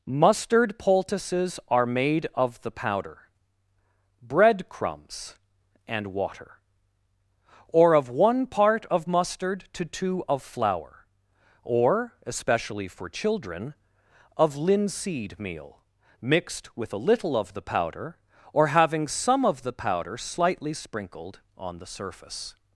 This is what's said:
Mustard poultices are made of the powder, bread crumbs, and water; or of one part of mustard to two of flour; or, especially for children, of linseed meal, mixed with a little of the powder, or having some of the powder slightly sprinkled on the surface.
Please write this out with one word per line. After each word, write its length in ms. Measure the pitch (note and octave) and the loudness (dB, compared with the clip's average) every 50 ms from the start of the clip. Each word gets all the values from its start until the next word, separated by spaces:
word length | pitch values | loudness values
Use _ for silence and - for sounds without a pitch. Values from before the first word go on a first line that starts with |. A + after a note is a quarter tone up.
| _ | _
Mustard 720 | - B2+ C#3+ D#3+ F#3+ G#3+ - - _ A#3 A#3 A#3+ G#3 G3+ - | -6 2 4 6 6 6 4 0 _ 2 2 2 2 -2 -2
poultices 800 | - G3 F#3+ F#3+ F#3 - G#3 F#3 - - F3+ F3+ F3+ F#3 - - _ | 2 4 4 4 2 -2 -6 -6 -4 -4 -2 -2 -2 -2 -6 -12 _
are 180 | _ B2 B2 B2 | _ 2 2 2
made 420 | A#2+ A#2+ B2+ C3 D3 D3+ D#3+ D#3+ D3+ _ | 2 2 0 2 2 0 0 -2 -4 _
of 260 | B2+ C3 B2 A#2+ - | -2 -2 -2 -2 -8
the 100 | - A2+ | -10 -10
powder, 580 | _ - - A2+ G2+ G2 E2 D#2+ D2+ - - _ _ _ _ _ _ _ _ _ _ _ _ _ _ _ _ _ _ _ | _ -4 -4 -2 -2 -4 -6 -8 -14 -18 -20 _ _ _ _ _ _ _ _ _ _ _ _ _ _ _ _ _ _ _
bread 480 | B2 A#2 C3+ E3 G#3 A3+ A3+ F#3 F3+ | -12 -2 4 6 6 6 6 2 -6
crumbs, 680 | _ - - A2 F2 D2+ D2 D2+ _ - - - - - _ _ _ _ _ _ _ _ _ _ | _ -8 -4 -4 -4 -4 -8 -14 _ -16 -16 -14 -16 -20 _ _ _ _ _ _ _ _ _ _
and 200 | - A#2 G#2+ G#2 | -6 -6 -6 -4
water; 520 | G2 F#2 G2 F#2+ D#2+ - - - - - _ _ _ _ _ _ _ _ _ _ _ _ _ _ _ _ _ _ _ - - _ | -4 -4 -4 -4 -4 -6 -14 -20 -20 -20 _ _ _ _ _ _ _ _ _ _ _ _ _ _ _ _ _ _ _ -20 -20 _
or 260 | _ - E3 E3+ E3+ D#3+ | _ 4 6 6 8 6
of 160 | D3 C3+ B2 | 4 4 2
one 380 | A#2+ C#3 F#3+ A3+ B3 B3+ C4 | 2 2 4 4 4 2 -2
part 400 | - - G#3 G#3 G#3+ A3 A3 - | -2 2 2 4 4 2 0 -2
of 180 | - - F3 D#3 | -2 -2 -2 0
mustard 600 | F3 F3 F3 F3+ - - - F#3 F#3 G3+ F#3 - _ - | 2 0 0 0 0 -6 -6 -6 -6 -6 -8 -10 _ -8
to 120 | - F3+ | -8 -8
two 380 | D#3 - - F#3+ F#3 F#3 F#3 - | -8 -6 -6 -4 -4 -4 -4 -2
of 140 | - C#3+ C3 | -4 -4 -4
flour; 640 | - - - B2+ A#2 G#2 F#2 E2+ D2 B1+ - - _ _ _ _ _ _ _ _ _ _ _ _ _ | -4 -12 -4 -2 0 0 0 -2 -6 -12 -20 -20 _ _ _ _ _ _ _ _ _ _ _ _ _
or, 520 | - A#2+ A#2+ A#2+ C3 F3+ A3 B3 A#3 _ _ _ | 0 2 4 4 4 4 2 -2 -6 _ _ _
especially 600 | B2 A#2 - - - A#2+ A#2 - - A2 G#2 G2 | -10 -10 -6 0 0 0 0 0 -6 -8 -8 -8
for 220 | F2+ - - F#2+ F2 | -8 -10 -12 -12 -10
children, 680 | - - - G#3+ A3 G#3 C3+ F#2 E2+ E2+ G#2+ C#3+ D3 _ _ _ _ _ _ _ _ _ _ _ _ | -8 -4 -2 -2 -2 -2 -6 -8 -8 -8 -8 -10 -12 _ _ _ _ _ _ _ _ _ _ _ _
of 220 | - D#3 D#3 C#3 | 2 2 2 2
linseed 840 | C#3+ D#3 F3+ G3 G#3 G#3 G3 - - - G3+ E3+ B2+ G#2 G2 - - | -2 2 2 2 2 2 -2 -4 -6 -8 -6 -6 -6 -8 -8 -10 -10
meal, 440 | G#2 F#2+ E2+ D#2 C#2+ C#2+ - _ _ _ _ _ _ _ _ _ | -8 -8 -8 -10 -12 -16 -20 _ _ _ _ _ _ _ _ _
mixed 560 | - B2 D3+ F3 E3+ - - - - - _ | 0 2 2 2 2 -4 -12 -12 -12 -12 _
with 160 | A#2 A2+ - - | -8 -6 -6 -6
a 100 | G2+ A#2+ | -4 2
little 340 | F3+ A#3 A#3 - E3+ C3+ | 2 2 2 2 -2 0
of 160 | A2 G2+ F#2 G2 | 0 -2 -2 -8
the 80 | G2+ | -12
powder, 560 | - - A#2 G2 E2+ E2 D#2 D#2+ A2 D#3 - _ _ _ _ _ _ - - | -8 -2 -2 0 0 -2 -6 -8 -12 -12 -14 _ _ _ _ _ _ -2 2
or 140 | C#3+ D#3 | 2 2
having 400 | D3 C#3+ E3+ D#3+ D3+ D#3+ D#3 D#3 | 6 6 4 4 4 2 -2 -4
some 380 | C#3 - - - B3 C4 C#4 C4 | -4 -4 -4 2 2 2 4 4
of 160 | G#3+ D#3 B2+ | 0 0 0
the 120 | - B2+ A2+ | -6 -10 -8
powder 440 | - - A2 F#2 E2+ E2 E2+ G2+ | -4 -2 -2 -2 -2 -4 -6 -10
slightly 560 | B2 - - - - E3+ F3+ F#3 - - D3+ D#3 | -10 -10 -10 -2 0 0 0 0 -2 -8 -8 -8
sprinkled 680 | - - - - G#2+ G2+ F2+ - D#2+ E2 F#2+ G2 - _ _ _ | -8 -12 -10 -10 -10 -10 -10 -12 -12 -12 -12 -14 -16 _ _ _
on 220 | - F#2 F2+ F2 | -10 -10 -10 -10
the 140 | E2+ F2 - | -10 -12 -14
surface. 640 | - - G2+ F#2+ E2+ - - - - - - - - _ _ _ _ | -12 -10 -10 -10 -10 -14 -18 -14 -14 -12 -12 -14 -16 _ _ _ _